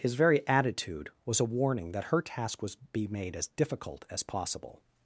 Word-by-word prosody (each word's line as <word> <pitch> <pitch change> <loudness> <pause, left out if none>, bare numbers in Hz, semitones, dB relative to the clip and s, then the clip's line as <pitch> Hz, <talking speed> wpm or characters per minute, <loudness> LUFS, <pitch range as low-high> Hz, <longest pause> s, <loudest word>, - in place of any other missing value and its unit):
His 125 -1 +1
very 155 0 +7
attitude 120 - +2 0.2
was 115 -2 +5
a 120 - +5
warning 120 -6 0
that 100 +2 -4
her 165 +2 +3
task 115 -8 -5
was 100 -3 -5
be 115 -5 -4
made 100 -4 -5
as - - -1
difficult - - -3
as - - -1
possible. - - -5
120 Hz, 190 wpm, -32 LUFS, 100-135 Hz, 0.2 s, very